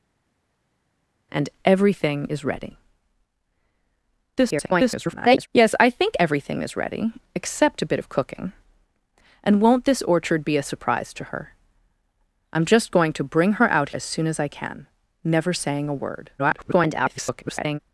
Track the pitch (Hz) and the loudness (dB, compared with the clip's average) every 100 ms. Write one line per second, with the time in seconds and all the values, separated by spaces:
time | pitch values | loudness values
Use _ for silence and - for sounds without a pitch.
0 | _ _ _ _ _ _ _ _ _ _ | _ _ _ _ _ _ _ _ _ _
1 | _ _ _ - 147 _ - 190 202 185 | _ _ _ -6 -6 _ -2 0 0 0
2 | 151 143 143 147 135 82 - - _ _ | -4 -4 -8 -6 -6 -8 -12 -18 _ _
3 | _ _ _ _ _ _ _ _ _ _ | _ _ _ _ _ _ _ _ _ _
4 | _ _ _ - 254 147 - 180 254 - | _ _ _ 0 0 0 0 2 2 0
5 | 165 - 240 269 - 247 220 - 247 - | -6 0 4 2 4 4 4 6 2 4
6 | 403 - 170 147 - - - - - - | -2 2 2 0 -2 -6 -4 -4 -6 -4
7 | 226 - _ 180 - - 302 - 160 151 | -6 -6 _ -10 -8 2 2 2 -4 -4
8 | - - - - 185 - _ _ _ _ | -2 -4 -4 -8 -12 -12 _ _ _ _
9 | _ _ _ _ - 208 226 254 277 262 | _ _ _ _ 2 4 6 4 2 0
10 | - 170 - 160 151 147 - - - 120 | 2 0 2 -2 0 -2 -2 -6 -2 -2
11 | - - - - - _ _ _ _ _ | -4 -12 -12 -12 -14 _ _ _ _ _
12 | _ _ _ _ _ 160 165 226 - 180 | _ _ _ _ _ -2 4 4 4 2
13 | 160 - 139 160 185 208 240 156 143 - | 2 0 -2 2 2 4 4 4 0 -6
14 | - - 160 156 147 - - - 147 _ | -8 -4 -2 -2 -6 -6 -12 -12 -18 _
15 | _ _ 165 160 180 170 147 143 147 139 | _ _ 0 0 0 -4 -4 -4 -4 -6
16 | - - - - 139 - - 175 160 - | -6 -10 -16 -2 -2 -2 0 2 2 0
17 | 131 - - - - - 151 147 _ | -4 -2 -8 -8 -8 -6 -6 -6 _